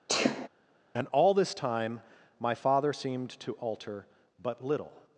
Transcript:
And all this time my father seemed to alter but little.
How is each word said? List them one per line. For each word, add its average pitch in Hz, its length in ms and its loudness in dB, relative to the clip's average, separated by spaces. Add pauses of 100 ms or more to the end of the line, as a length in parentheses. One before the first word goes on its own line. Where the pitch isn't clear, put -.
(960)
And 120 120 -2
all 175 260 6
this 190 180 2
time 113 480 -4 (400)
my 117 140 0
father 135 400 2
seemed 127 380 -6 (100)
to - 140 -6
alter 107 520 -8 (320)
but 120 260 -6
little. 127 540 -4